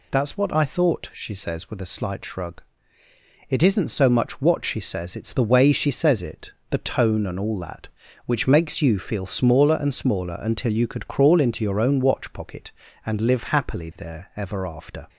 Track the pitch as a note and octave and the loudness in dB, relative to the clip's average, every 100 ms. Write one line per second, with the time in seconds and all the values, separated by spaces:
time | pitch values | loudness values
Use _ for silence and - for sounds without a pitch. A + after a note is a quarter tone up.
0 | _ C3+ D3 - G3+ D#3 D3 - F3 - | _ -2 -2 -2 -2 0 -2 2 0 0
1 | - - - G2+ - E2 - G2 F#2 - | -6 -12 -8 -6 -4 -6 -8 -8 -4 -2
2 | G#2 F#2+ - - F2 - - _ _ _ | -4 -6 -8 -8 -8 -10 -20 _ _ _
3 | _ _ _ _ _ A#2+ F#3 F#3+ D#3 - | _ _ _ _ _ 2 4 4 -2 2
4 | C3 A#2+ - - C#3+ E3+ - A2 - F#2 | 4 4 0 0 0 2 -2 -2 -2 -2
5 | F2+ A2+ - - A2 B2 C#3 C#3+ D3 - | -4 -4 -2 0 4 6 6 4 2 2
6 | D#3+ A#2 E2+ - - _ _ - - - | 2 2 -2 -10 -18 _ _ -4 -2 0
7 | A#2 A2 G2+ F2+ G#2+ G#2 D#2+ D#2+ - _ | 2 2 -2 -4 -4 -4 -6 -12 -18 _
8 | - - - A#2+ - D3 E3 - C#3 G2+ | -20 -14 -4 -2 4 4 4 2 2 2
9 | - G2+ F#2+ - B2 B2+ D3 D#3 C#3+ - | -2 -6 -2 2 4 6 4 2 0 0
10 | C3+ G2 F2+ E2+ A2 A2+ A#2+ A2 A#2 A2+ | 0 0 -2 -4 -2 -2 0 0 -2 -4
11 | - - C#3+ F3 B2+ - G#2+ G2 B2 C#3+ | -6 2 4 6 2 0 -2 0 2 2
12 | C3 - - - E2 - - _ - _ | 2 0 -6 -12 -12 -12 -16 _ -20 _
13 | - G#2+ A2+ B2+ - D3+ - F2+ E2 - | -6 -2 0 0 0 -2 -2 -6 -8 -10
14 | E2 D#2+ F2 - F#2+ G2+ F#2 D#2 - E2 | -12 -12 -12 -8 -6 -4 -6 -8 -12 -14
15 | D2+ | -14